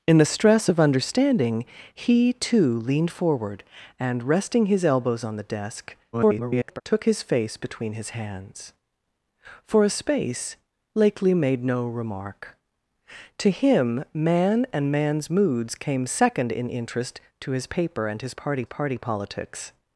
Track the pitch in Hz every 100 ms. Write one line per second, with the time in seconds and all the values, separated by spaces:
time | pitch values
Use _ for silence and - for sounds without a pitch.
0 | - 160 151 - 220 220 - 170 151 131
1 | - - 277 233 117 113 120 - - -
2 | - 240 240 - - 233 143 117 113 143
3 | 165 - 175 139 104 98 - - - _
4 | 127 123 120 175 - 240 202 196 175 131
5 | 123 117 113 107 101 107 104 - - -
6 | _ 117 214 107 123 123 - - - 214
7 | - 214 - 135 110 - - - 113 110
8 | 107 117 107 95 98 - - _ _ _
9 | _ _ _ _ - - _ 220 208 -
10 | - 285 120 123 - - _ _ _ 214
11 | 214 - 190 180 135 127 127 123 120 117
12 | 113 98 101 - - _ _ _ _ _
13 | _ - - - 208 180 277 220 120 120
14 | - 156 160 170 185 226 254 151 143 147
15 | 151 151 147 175 196 120 113 - - 135
16 | 127 - 147 - 120 117 123 123 117 120
17 | 127 - _ _ - 131 - - 170 -
18 | 110 107 127 - 147 139 117 - 147 123
19 | - 104 101 - - - - _ _